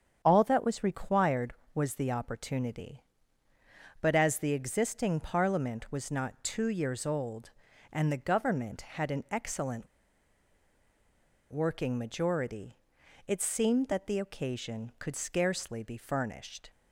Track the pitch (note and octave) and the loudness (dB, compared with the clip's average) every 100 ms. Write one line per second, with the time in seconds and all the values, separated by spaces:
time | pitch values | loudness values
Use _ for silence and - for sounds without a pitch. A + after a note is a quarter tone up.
0 | _ _ D#3 F#3+ A3 C4 A3+ - G3+ - | _ _ 8 8 8 4 4 0 -2 -2
1 | - G3 F3+ C3 A#2+ - - D3+ C#3+ - | 2 4 4 2 -2 -8 -8 -2 -2 0
2 | C3 A#2+ A#2+ A#2 - C3+ B2 A#2 - C3+ | 0 0 -4 -8 -4 -2 -2 -4 -12 -14
3 | _ _ _ _ _ _ _ - - - | _ _ _ _ _ _ _ -20 -20 0
4 | D#3+ D#3 D#3 - D3+ C#3+ C3 - A3+ - | 4 6 4 2 0 0 0 0 0 0
5 | A3 D#3+ - F3 F#3+ F#3+ B2+ A2+ - C#3+ | 0 0 0 2 2 2 -2 -4 -6 -8
6 | - C#3+ C3 - - - A3+ G3 C#3 B2 | -4 -4 -4 -6 -6 -2 -2 0 -2 -2
7 | D3 D3+ B2 A2+ - - _ - - D3+ | -2 -2 -2 -8 -14 -20 _ -20 -10 0
8 | D#3 C#3 - G3+ B3+ D#3+ A2+ - - - | 2 2 2 2 2 0 -4 -10 -12 -4
9 | D3+ C#3 - A3 - - C3+ A#2 - _ | -2 -2 -4 -6 -6 -4 -4 -4 -8 _
10 | _ _ _ _ _ _ _ _ _ _ | _ _ _ _ _ _ _ _ _ _
11 | _ _ _ _ _ C#3 D#3+ D#3 C3+ B2 | _ _ _ _ _ -2 -2 0 -2 0
12 | A2+ - E3+ E3+ B2 G#2+ A#2 - _ _ | -4 -2 0 0 -2 -6 -12 -18 _ _
13 | - - - G3 - - A3+ B3 C4 F#3+ | -20 -20 -4 -2 -2 2 4 4 2 -2
14 | - G3+ G3 - C3+ B2 - A2+ A#2 _ | 0 -4 -4 -4 -4 -4 -6 -8 -8 _
15 | - C#3 - F3 F3+ F3+ - A#2 A2 A#2 | -8 -6 -2 0 2 0 -6 -8 -8 -12
16 | - C#3 A#2+ - - - - _ _ | -2 -2 -2 -6 -14 -16 -18 _ _